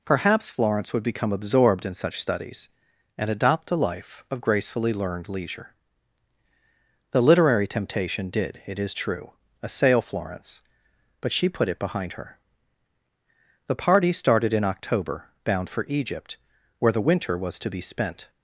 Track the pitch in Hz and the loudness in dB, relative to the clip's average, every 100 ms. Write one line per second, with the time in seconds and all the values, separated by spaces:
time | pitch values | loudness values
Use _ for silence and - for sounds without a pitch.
0 | - 139 202 220 - - 110 107 101 120 | -8 -2 0 0 -2 -2 0 0 -4 -4
1 | 117 - 110 101 104 131 120 92 101 90 | -4 -4 -4 -4 2 4 6 4 -4 -6
2 | 85 - - 90 - - - _ _ _ | -6 -4 -4 -4 -6 -12 -14 _ _ _
3 | _ - 110 107 127 156 - 139 104 87 | _ -6 -4 2 2 2 -2 0 0 -2
4 | - - _ 131 113 104 - 120 113 104 | -12 -20 _ -2 2 2 0 0 0 0
5 | 95 87 87 98 85 - - _ _ _ | -2 -4 -6 -8 -8 -10 -14 _ _ _
6 | _ _ _ _ _ _ _ _ _ _ | _ _ _ _ _ _ _ _ _ _
7 | _ 131 123 170 160 113 101 107 98 107 | _ 4 8 8 6 4 2 -2 -2 -2
8 | 90 - 95 110 90 - - 98 101 - | -2 -4 -2 -2 -2 -6 -10 -6 -4 -4
9 | - 85 - _ _ _ 107 - 135 123 | -4 -6 -8 _ _ _ -6 2 4 4
10 | - 95 - 90 - - _ _ _ _ | 2 -8 -8 -10 -10 -10 _ _ _ _
11 | _ _ 123 - 180 - 104 87 98 101 | _ _ -2 0 0 0 -2 0 -4 -4
12 | 90 - - - _ _ _ _ _ _ | -6 -10 -14 -18 _ _ _ _ _ _
13 | _ _ _ _ _ _ - 123 - 196 | _ _ _ _ _ _ -6 -2 4 4
14 | 175 175 - 113 110 107 101 95 - 110 | 4 2 4 4 4 2 0 -2 -2 -2
15 | 78 76 - _ - 95 92 - - 147 | -2 -8 -10 _ -2 -2 -2 -6 -2 -4
16 | 127 80 - - _ _ _ _ 117 110 | -4 -8 -10 -20 _ _ _ _ 2 4
17 | 113 175 - 90 92 - 104 92 - - | 2 2 0 -4 -4 -4 -6 -6 -6 -4
18 | 95 82 - _ | -6 -6 -18 _